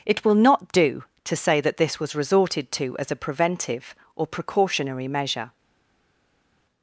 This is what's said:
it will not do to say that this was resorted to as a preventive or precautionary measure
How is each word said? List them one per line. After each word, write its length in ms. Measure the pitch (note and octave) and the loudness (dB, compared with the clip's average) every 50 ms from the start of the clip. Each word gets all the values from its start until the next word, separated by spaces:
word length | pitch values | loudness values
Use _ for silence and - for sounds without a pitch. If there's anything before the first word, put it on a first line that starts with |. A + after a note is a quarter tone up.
| _ | _
it 200 | - G#3 - - | -2 -4 0 2
will 100 | A3 G#3 | 2 4
not 360 | G#3 A3 C4 C#4+ - - _ | 6 6 6 4 4 0 _
do 320 | - F#3 E3 C3+ A#2+ - - _ _ _ _ | 4 4 4 4 2 -4 -12 _ _ _ _
to 120 | - E3+ | -6 -6
say 260 | - - F3+ D#3+ D3 | -2 0 2 2 2
that 160 | C3+ D3+ - | 2 0 0
this 220 | - E3 C#3+ - - | 0 0 -2 0 -8
was 160 | D#3 C#3+ - | -8 -6 -4
resorted 560 | D3+ C#3+ - G3 G3 F#3+ E3+ - D#3+ C3 _ - | -6 -2 2 4 2 4 2 -2 -6 -6 _ -6
to 240 | - D3 B2+ - | -6 -6 -6 -4
as 140 | - C#3 - | -6 -6 -6
a 40 | D3 | -6
preventive 800 | - - - C#3 C3 E3+ E3+ F3+ - - - A#2+ B2 - - - _ _ _ _ | -6 -6 -8 0 0 0 0 0 -4 -4 -6 -6 -6 -8 -16 -20 _ _ _ _
or 100 | - D#3+ | -6 -6
precautionary 840 | - - - E3 - - G3+ G3 F3+ - - C#3+ C3+ C3 B2+ C3 | -6 -6 -10 -10 -2 2 2 2 2 0 -4 -4 -4 -4 -6 -6
measure 440 | C3 C#3+ C#3+ C#3 B2+ - B2 A2 B2 _ _ _ _ _ _ _ _ _ _ _ _ _ _ _ _ _ _ _ _ _ _ _ _ _ _ | -4 -4 -4 -2 -4 -4 -6 -8 -10 _ _ _ _ _ _ _ _ _ _ _ _ _ _ _ _ _ _ _ _ _ _ _ _ _ _